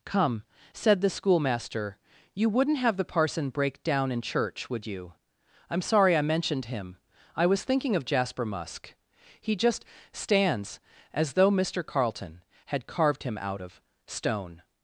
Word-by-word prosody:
"Come," 140 - 0 0.3
said 210 -4 +4
the 200 - +4
schoolmaster, 120 - 0 0.3
"you 220 +4 +2
wouldn't 270 +7 +3
have 240 -5 +2
the 190 -1 -3
parson 160 -3 +1
break 140 0 -2
down 135 -4 +1
in 120 - -2
church, - - -3
would 115 -3 -5
you? 90 -4 -9 0.5
I'm 170 +2 -1
sorry 195 -2 +5
I 155 - +4
mentioned 155 -4 0
him. 95 -7 -8 0.4
I 170 +2 +3
was 195 +1 +2
thinking 260 -5 +1
of 135 - -2
Jasper 125 +1 0
Musk. 95 -6 -8 0.5
He 215 -1 -1
just 235 +5 +1 0.3
stands 190 - +1 0.3
as 155 -1 0
though 190 +2 +6
Mister 185 -2 0
Carlton 105 - -3 0.2
had 140 -4 -4
carved 150 -4 +1
him 120 -5 -4
out 100 -1 -5
of 90 0 -13 0.2
stone." 90 -6 -4
150 Hz, 160 wpm, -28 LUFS, 115-190 Hz, 0.5 s, though